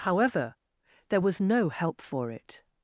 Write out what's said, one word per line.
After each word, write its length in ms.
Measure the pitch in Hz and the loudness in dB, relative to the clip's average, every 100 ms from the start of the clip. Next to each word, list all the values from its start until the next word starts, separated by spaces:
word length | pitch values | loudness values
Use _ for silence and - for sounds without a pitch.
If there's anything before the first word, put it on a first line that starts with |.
However, 540 | 196 180 247 170 120 - _ _ _ _ _ | 0 2 2 0 -4 -8 _ _ _ _ _
there 120 | 202 | 2
was 220 | 190 180 | 2 2
no 260 | 190 240 180 | 2 2 0
help 320 | - 165 - | 0 -4 -4
for 300 | - 135 120 | -8 -6 -6
it. 320 | 113 - - _ _ | -8 -16 -20 _ _